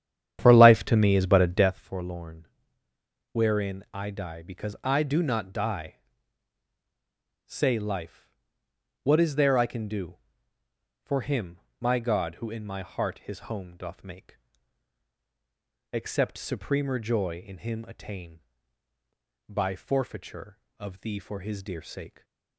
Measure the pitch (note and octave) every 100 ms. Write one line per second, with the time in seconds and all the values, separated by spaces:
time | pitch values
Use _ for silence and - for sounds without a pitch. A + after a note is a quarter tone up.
0 | _ _ _ - B2 A#2+ A#2 A2+ - A2+
1 | G#2 G2 F#2 F#2+ F2+ F2 F#2+ - - F#2+
2 | F2+ F2 E2 D#2+ D#2+ _ _ _ _ _
3 | _ _ _ A#2 A2 G#2+ G2 G2 - G2+
4 | G#2 G2+ F2 E2 E2+ F2+ G#2+ G2+ C3 C#3
5 | D3 D3+ D#3 A2+ F#2+ G#2+ A2 F#2 D#2+ _
6 | _ _ _ _ _ _ _ _ _ _
7 | _ _ _ _ _ - C#3 A#2 G#2 F#2+
8 | E2 _ _ _ _ _ _ _ _ _
9 | C3 D#3+ E3 C#3+ C#3+ B2+ A#2+ A#2+ G#2+ G#2
10 | E2+ - _ _ _ _ _ _ _ _
11 | _ C#3 A#2+ B2+ F2 F2 _ _ A#2+ B2+
12 | A#2+ G#2 E2 - A#2 A2+ G#2 G2 F#2+ -
13 | G2+ - - G2+ - G#2+ F#2 F2 F2 F2+
14 | F#2+ F#2 - _ _ _ _ _ _ _
15 | _ _ _ _ _ _ _ _ _ A#2+
16 | - - B2+ - - A#2+ - C#3 C#3 B2+
17 | G#2+ A2+ F#2 E2+ G2 F#2 A2+ A2+ G#2 G2
18 | - G2 F2 D#2+ _ _ _ _ _ _
19 | _ _ _ _ - G#2 F#2+ F#2+ - C3+
20 | C3+ G2+ - E2+ - _ _ _ G#2 F#2
21 | A2+ G#2 - G2+ G2 G2+ G2 E2+ - -
22 | E2 - _ _ _